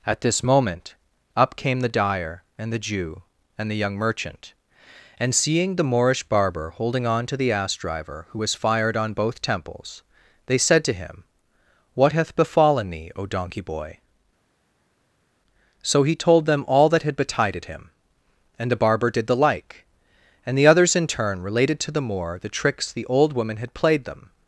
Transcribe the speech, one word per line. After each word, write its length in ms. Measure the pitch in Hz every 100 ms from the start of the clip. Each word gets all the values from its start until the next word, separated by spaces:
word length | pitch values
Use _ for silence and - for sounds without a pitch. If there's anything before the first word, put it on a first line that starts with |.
at 160 | - 107
this 220 | 123 -
moment 520 | 123 135 117 85 - _ _ _ _
up 200 | - 127
came 260 | - 139 127
the 80 | 123
dyer 540 | 110 101 95 82 85 _ -
and 160 | 110
the 60 | 113
Jew 420 | 104 101 85 78 _ _ _ -
and 120 | 107
the 80 | 107
young 180 | 101
merchant, 580 | 101 110 - - - - _ _ _ - - - _
and 160 | 123
seeing 400 | 123 151 160 185
the 80 | 185
Moorish 400 | 143 120 123 131
barber 480 | - 107 98 85 78
holding 340 | - 117 127
on 220 | 120 113 120
to 100 | 131
the 140 | 131
ass 240 | 104 98
driver 500 | - 85 80 78 76 -
who 100 | 107
was 180 | 107
fired 420 | - 113 113 110 110
on 160 | 110
both 280 | 104 110 -
temples, 600 | - 98 - - - - _ _ _ _ -
they 120 | 127
said 260 | - 160
to 80 | 151
him, 320 | 92 82 90 _ _ _ _ _ _ _
"What 180 | - 139
hath 240 | 156 156 -
befallen 540 | 156 - 151 139 98
thee, 200 | 82 80 -
O 100 | 98
donkey 340 | 95 90 104
boy?" 360 | 90 78 76 - _ _ _ _ _ _ _ _ _ _ _ _ _ _ _ _ _ _
So 220 | - 143
he 120 | 139
told 300 | 160 175 165
them 200 | 156 147 -
all 220 | 135 156
that 120 | 165
had 140 | 151 147
betided 480 | - - 104 90
him 260 | - 76 - _ _ _ _ _ _ -
and 120 | 120
the 40 | 117
barber 320 | 110 110 120
did 200 | 117 110
the 80 | 123
like; 500 | 147 95 _ - _ _ _ _ _ _
and 140 | - 131
the 80 | 147
others 300 | 165 175 180
in 100 | 165
turn 340 | - 107 95
related 380 | 92 110 135 151
to 140 | -
the 100 | 151
Moor 380 | 123 98 85 90
the 80 | 104
tricks 420 | - 143 - -
the 160 | - 113
old 260 | 131 156
woman 260 | 131 110 107
had 140 | 123
played 320 | - 160 156
them. 260 | 120 - - _